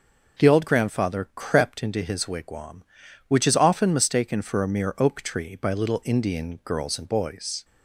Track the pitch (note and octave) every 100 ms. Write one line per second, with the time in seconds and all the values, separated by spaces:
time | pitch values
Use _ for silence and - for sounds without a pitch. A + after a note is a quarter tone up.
0 | _ _ _ - D3 D3+ D#3+ C3+ G#2+ -
1 | F#2 F#2+ F#2+ - - C#3+ B2 - A2 G#2
2 | F2 F#2+ - F2 - D2+ D2+ E2+ _ -
3 | - - _ C3+ C#3+ - D#3 F3+ G3+ D3
4 | - B2 A#2+ A2 - G2+ G2 G2+ G2 -
5 | C3+ - - F#2 E2 F#2+ G#2 G2 A2 A2+
6 | - A#2+ A2 E2+ E2 E2+ - E2 D2 -
7 | E2+ A2 E2 - - - _ _